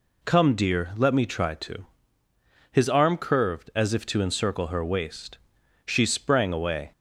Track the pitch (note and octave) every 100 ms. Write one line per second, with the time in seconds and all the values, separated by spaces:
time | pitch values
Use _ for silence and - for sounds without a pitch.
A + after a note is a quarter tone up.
0 | _ _ - E3+ D#3+ G#2+ G2 F2+ E2+ G#2
1 | C3+ C3+ A#2+ - E2 D#2 - - F#2 _
2 | _ _ _ _ _ _ _ - B2 C3+
3 | D#3 E3+ - C#3 G#2 E2 - A2 G#2+ A2
4 | - G#2 F#2 - G#2+ F#2 E2+ F2 E2 F#2+
5 | D#2+ - - - _ _ _ _ - -
6 | A#2+ - - C3+ G2 E2 E2+ D#2 D2 _